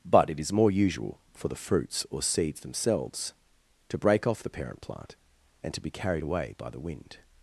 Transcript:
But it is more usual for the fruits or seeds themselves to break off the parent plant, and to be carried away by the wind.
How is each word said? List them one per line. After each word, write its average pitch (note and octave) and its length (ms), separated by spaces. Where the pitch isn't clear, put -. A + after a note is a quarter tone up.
But F2 260
it D2+ 100
is D#2 120
more G#2+ 200
usual F2 480
for - 140
the C2 80
fruits - 540
or C#2 120
seeds D#2 400
themselves C2+ 720
to - 80
break G#2 280
off A2+ 160
the - 80
parent C2 320
plant, - 340
and - 120
to - 80
be D#2+ 100
carried E2 340
away D2 360
by A#1 120
the B1+ 80
wind. D#2 400